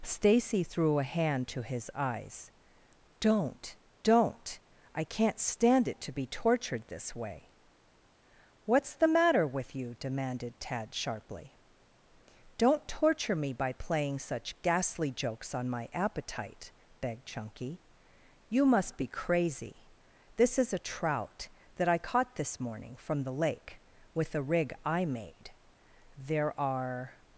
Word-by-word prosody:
Stacy 215 -2 +4
threw 160 -2 +2
a 140 - +2
hand 140 -3 0
to 125 - -5
his 120 0 -6
eyes. - - -5 0.7
"Don't! 215 -2 +1 0.3
Don't! 225 +1 +4 0.4
I 160 - -1
can't 220 +5 +1
stand 245 +1 +5
it - - -5
to - - -6
be 135 -2 -4
tortured 235 - 0
this - - -8
way!" - - -10 1.1
"What's 270 +5 +3
the 320 - +6
matter 330 - +7
with 135 -2 -5
you?" 120 -3 -7
demanded 130 -3 -5
Tad 115 -5 -6
sharply. 110 -3 -6 1.0
"Don't 275 +6 +5
torture 310 -9 +2
me 145 -4 -2
by 130 +1 -2
playing 145 -3 -2
such 125 -5 -6
ghastly 170 -4 +2
jokes 120 -2 -5
on 125 -1 -3
my 120 -1 -4
appetite," - - -5 0.3
begged 125 0 -6
Chunky. 125 +9 -9 0.7
"You 270 +5 +4
must 235 -8 +4
be 130 -3 -3
crazy. 175 -2 -2 0.5
This 250 +3 +5
is 250 0 +1
a - - 0
trout - - -3 0.3
that 180 -1 +1
I 170 -1 +5
caught 250 +6 0
this 150 -3 -4
morning 120 0 -8
from 145 +1 -3
the 130 -1 -5
lake, 155 -2 -2 0.3
with 160 -1 -1
a 145 - 0
rig 160 -1 +1
I 170 +4 +1
made. 125 - -7 0.6
There 150 +2 -1
are 130 -2 -3
150 Hz, 135 wpm, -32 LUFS, 130-215 Hz, 1.1 s, matter